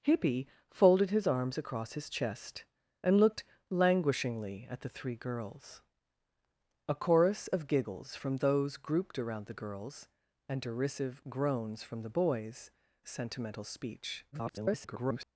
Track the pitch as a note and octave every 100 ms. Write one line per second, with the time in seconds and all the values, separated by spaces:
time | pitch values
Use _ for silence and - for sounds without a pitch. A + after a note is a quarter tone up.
0 | - E4 D3+ B2 C3 _ _ - F#3 F#3
1 | G3 G#3+ G3 B2+ B2+ B2 - A#2+ A2+ D3+
2 | - - A#2 G#2 - - - _ _ _
3 | F#3 G3+ G#3+ A3 - _ _ F3+ F3+ F#3
4 | D3+ B2+ B2+ A#2 G#2 G2 A#2+ B2 - -
5 | C3 A#2 B2 A#2+ G#2 - - - _ _
6 | _ _ _ _ _ _ _ _ - -
7 | - E3 F3+ G#3 - F#3 C#3+ C#3+ A#2 F#2
8 | - - C3+ C3 C#3 C#3+ C#3+ - - D#3+
9 | F#3+ - A#2 A2 G#2+ A2 G#2+ G2 A2+ -
10 | - _ _ _ - C3+ B2 A#2 C3+ -
11 | C3 B2+ C3+ A#2+ C#3+ B2+ A2 A2 - A#2
12 | A2+ E3+ F3+ A#2+ A2 A#2+ - _ _ _
13 | - - A#2 - A2 G#2+ G2+ - A#2+ -
14 | - - _ D3 A2+ - G#2+ A3 - -
15 | B2+ B2 -